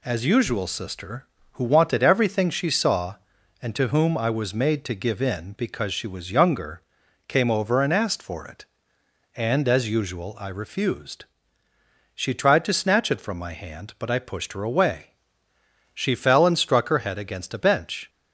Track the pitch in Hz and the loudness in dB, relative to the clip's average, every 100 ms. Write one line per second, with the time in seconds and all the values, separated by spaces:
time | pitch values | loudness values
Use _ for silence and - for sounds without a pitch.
0 | 135 117 127 240 226 110 92 - 87 - | -2 -2 4 4 4 0 -2 -6 -10 -10
1 | 92 120 _ _ _ - 120 151 165 123 | -12 -12 _ _ _ -6 4 6 6 4
2 | 131 196 208 - 180 - 170 - 147 92 | 4 4 2 2 -2 -2 -2 0 2 0
3 | 90 - _ _ _ _ 120 - 127 147 | -2 -12 _ _ _ _ -8 -2 0 2
4 | 165 160 113 110 104 107 139 147 - 98 | 2 0 -2 -2 -4 0 0 0 -4 -4
5 | 120 101 127 90 90 104 117 - 104 - | -2 0 -2 -2 -8 -8 -8 -4 -4 -4
6 | 107 92 87 113 180 110 78 78 _ _ | -8 -10 -2 4 4 2 -6 -14 _ _
7 | _ _ - 135 123 110 104 123 139 185 | _ _ -2 0 2 0 2 2 2 0
8 | 220 - - 82 - - - _ _ _ | 0 -4 -8 -10 -10 -18 -20 _ _ _
9 | _ _ _ - 113 139 127 127 110 110 | _ _ _ -6 0 2 4 2 2 0
10 | 95 90 90 - 98 95 107 - 202 80 | -2 -6 -10 -10 -10 -8 -8 -2 -2 -2
11 | 71 - - _ _ _ _ _ _ _ | -10 -18 -18 _ _ _ _ _ _ _
12 | _ - - 123 139 156 - - 185 208 | _ -8 -6 2 6 6 4 -2 2 2
13 | - 127 - 90 85 82 90 78 107 - | 2 -4 -4 -6 -8 -10 -12 -12 -14 -10
14 | 113 123 - 90 - 98 107 143 175 78 | -4 -4 -4 -10 -8 -6 -2 0 0 -2
15 | - _ _ _ _ _ _ _ _ - | -14 _ _ _ _ _ _ _ _ -6
16 | - 120 135 135 175 175 - 127 - - | -2 0 4 6 6 4 2 2 2 -2
17 | 101 95 101 92 - 104 - 85 78 - | -2 -6 -8 -10 -10 0 2 2 -4 -14
18 | - _ _ | -14 _ _